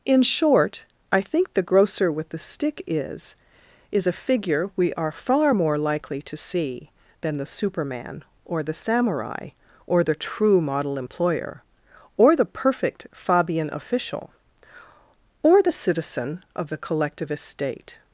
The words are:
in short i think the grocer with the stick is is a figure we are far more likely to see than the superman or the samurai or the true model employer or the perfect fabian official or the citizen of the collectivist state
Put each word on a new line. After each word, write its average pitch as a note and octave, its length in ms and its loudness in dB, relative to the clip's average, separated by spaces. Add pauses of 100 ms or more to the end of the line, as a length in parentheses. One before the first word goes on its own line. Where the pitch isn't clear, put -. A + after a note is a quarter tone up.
in C4 180 6
short A#3+ 600 2 (260)
i F#3+ 100 2
think E4 320 -2
the G3 80 2
grocer F#3+ 500 2
with D#3 180 -6
the E3 100 -10
stick - 480 -6
is - 480 -6 (560)
is F#3+ 160 0
a F3+ 100 0
figure G3 580 0
we F3+ 200 2
are D#3+ 160 -2
far C#4+ 420 2
more D#3+ 240 2
likely D3 460 -2
to - 160 -10
see D3 520 -4 (300)
than D#3 160 -4
the C#3 100 -6
superman C#3+ 800 -6 (220)
or E3 160 -4
the D3 100 -4
samurai G#3+ 800 -2 (360)
or F3 160 2
the D#3 120 2
true G3+ 480 2
model C#3 360 -2
employer D#3 680 -4 (520)
or C4 180 8
the C#4 120 2
perfect - 680 -2
fabian E3+ 600 0
official - 580 -6 (1120)
or F4+ 200 8
the F#4 100 2
citizen D#3+ 720 -4 (120)
of D#3+ 140 -6
the D3+ 80 -6
collectivist D3+ 680 -4
state - 560 -8 (140)